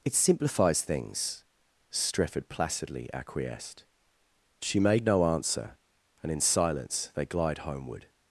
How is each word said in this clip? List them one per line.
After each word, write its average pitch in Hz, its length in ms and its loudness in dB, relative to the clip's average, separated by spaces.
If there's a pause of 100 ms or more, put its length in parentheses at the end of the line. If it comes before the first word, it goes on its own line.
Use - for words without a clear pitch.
It - 100 0
simplifies 107 680 4
things," 58 640 -6 (460)
Strefford - 580 -2
placidly 65 640 -4
acquiesced. 64 720 -8 (760)
She - 180 0
made 107 260 4
no 95 200 6
answer, 80 520 -2 (440)
and 80 100 -4
in 78 100 -2
silence 80 760 0
they 73 100 -2
glide 80 340 -2
homeward. 67 480 -10 (240)